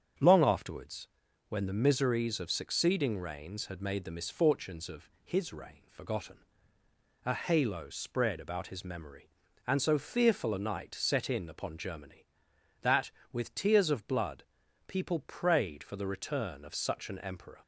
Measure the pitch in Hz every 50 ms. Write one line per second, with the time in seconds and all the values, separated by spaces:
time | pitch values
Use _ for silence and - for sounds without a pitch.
0 | _ _ _ _ 131 165 190 180 151 117 98 - - - 82 69 65 - - -
1 | - _ _ _ _ _ _ _ _ _ 107 101 101 95 95 107 123 143 139 -
2 | 139 127 120 117 117 117 107 - 90 - - - - - - - - 175 196 180
3 | 147 123 107 95 90 82 73 71 76 85 101 104 - - 95 87 98 98 98 101
4 | 92 - 82 85 - - - - 170 156 147 - - - 90 82 - - 80 73
5 | - _ _ _ _ - - 190 185 - - 73 62 - 76 - _ _ _ -
6 | 90 104 107 104 - - 76 - _ _ _ _ _ _ _ _ _ _ _ _
7 | _ _ _ _ _ 123 123 - - - 170 160 139 110 92 85 76 - - -
8 | - - _ 131 123 113 90 76 80 - 87 90 92 - 98 90 87 90 87 85
9 | 80 71 69 67 - _ _ _ _ _ _ _ _ - 135 147 - 160 156 143
10 | - - - 240 240 233 202 - - 117 104 95 101 110 98 87 - - - -
11 | - - 143 127 - - 127 107 87 82 80 - - 87 80 80 - 98 82 78
12 | 71 69 - - _ _ _ _ _ _ _ _ _ _ _ _ - 127 131 139
13 | 135 - _ - - _ - 117 117 - _ - - 202 220 208 185 151 147 117
14 | - - 135 120 101 78 69 - - _ _ _ _ _ _ _ _ - - 190
15 | - - 180 151 - - - - - 180 170 147 107 85 76 73 - - 101 98
16 | 101 95 98 - - - 151 135 113 92 73 69 71 - - - - - - -
17 | - - 98 92 - 95 95 87 - - - - -